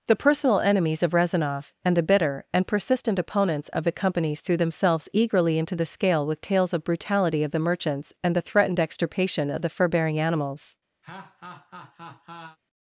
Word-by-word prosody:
The 225 - +5
personal 280 -4 +3
enemies 175 -5 +1
of 170 - +2
Rezanov 165 -5 0
and 180 -1 +3
the 170 - +3
bitter 160 -7 +1
and 185 +1 +1
persistent 210 0 0
opponents 175 -5 -1
of - - -4
the 170 - +1
companies 165 -5 -2
threw 175 -3 0
themselves 165 -1 0
eagerly 190 -7 +2
into 165 +4 -3
the 165 -1 -1
scale 165 -2 0
with 155 0 -4
tales 185 -3 +1
of 165 -3 -2
brutality 170 -2 0
of 150 - -4
the 160 - -1
merchants 160 -3 -2
and 175 -1 +1
the 175 - +2
threatened 190 0 +1
extirpation 165 -2 0
of - - -5
the 170 - -2
fur 180 +3 +1
bearing 160 -2 0
animals. 150 -3 -3
170 Hz, 170 wpm, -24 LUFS, 155-190 Hz, -, The